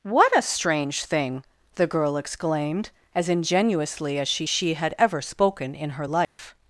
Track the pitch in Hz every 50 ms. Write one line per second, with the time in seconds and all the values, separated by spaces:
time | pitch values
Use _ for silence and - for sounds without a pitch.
0 | _ 196 220 294 427 523 523 294 - - - - - 175 156 151 143 139 147 -
1 | - - 170 156 139 127 131 131 - _ _ _ _ _ _ - 180 160 - 160
2 | 151 147 143 147 147 - - - - 160 156 151 147 151 156 196 220 - _ _
3 | _ _ _ 180 175 175 170 175 165 - 180 185 214 233 196 160 151 - - -
4 | 156 143 143 143 139 - - - 160 151 - - 185 165 160 151 165 156 - -
5 | 226 214 - 147 131 - - - 202 196 196 - 135 131 143 - 151 147 135 147
6 | 147 143 151 170 170 _ _ - - - - _ _